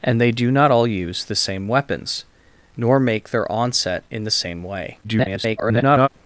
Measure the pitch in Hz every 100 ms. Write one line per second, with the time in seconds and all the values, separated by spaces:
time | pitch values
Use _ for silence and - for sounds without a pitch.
0 | 113 117 120 117 123 135 143 120 120 101
1 | 85 92 - 104 - 95 98 127 139 78
2 | - - - _ _ _ _ - 117 135
3 | 127 110 - 117 - 107 123 - 90 90
4 | - 113 107 - 90 85 90 95 78 -
5 | 107 113 101 95 113 110 113 113 135 139
6 | 135 -